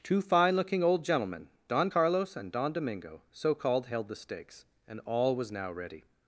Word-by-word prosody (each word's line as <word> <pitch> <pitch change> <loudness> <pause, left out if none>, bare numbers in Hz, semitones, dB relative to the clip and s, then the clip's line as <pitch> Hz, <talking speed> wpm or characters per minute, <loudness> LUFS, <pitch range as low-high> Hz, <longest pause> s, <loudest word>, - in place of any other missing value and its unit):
Two 195 +2 +2
fine 185 -1 +5
looking 190 0 0
old 175 -2 +3
gentlemen 105 - -1 0.2
Don 175 +3 +2
Carlos 180 +2 +2
and 95 - -10
Don 140 +5 -1
Domingo, 100 - -6
so 155 - +1
called 130 -3 -1
held 115 -3 -5
the 110 - -9
stakes, - - -13 0.2
and 110 0 -12
all 125 +3 +1
was 125 -4 -5
now 95 -3 -7
ready. 85 -3 -11
130 Hz, 190 wpm, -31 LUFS, 105-175 Hz, 0.2 s, fine